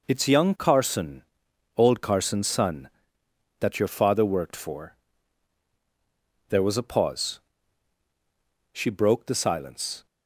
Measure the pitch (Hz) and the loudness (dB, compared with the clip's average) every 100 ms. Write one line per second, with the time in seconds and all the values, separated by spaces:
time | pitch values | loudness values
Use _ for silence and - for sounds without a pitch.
0 | - 131 - 139 185 190 - 135 123 - | -4 -2 4 4 4 2 4 4 2 -4
1 | 78 67 _ _ _ _ _ - 120 120 | -6 -12 _ _ _ _ _ 4 4 4
2 | - 98 - 104 101 - 98 76 65 _ | 0 0 0 -4 -2 -2 -2 -4 -16 _
3 | _ _ _ _ _ _ 101 - 101 - | _ _ _ _ _ _ -4 -2 -4 2
4 | 101 104 107 95 82 - - 73 78 _ | 2 2 0 0 -4 -10 -12 -12 -14 _
5 | _ _ _ _ _ _ _ _ _ _ | _ _ _ _ _ _ _ _ _ _
6 | _ _ _ _ _ 101 98 107 120 117 | _ _ _ _ _ 0 2 -2 -2 0
7 | 80 64 - - _ _ _ _ _ _ | 0 -4 -10 -10 _ _ _ _ _ _
8 | _ _ _ _ _ _ _ - 123 101 | _ _ _ _ _ _ _ -6 -6 2
9 | 104 120 - 127 - 82 67 62 - - | 2 2 0 -2 -2 -2 -6 -12 -12 -12
10 | _ _ | _ _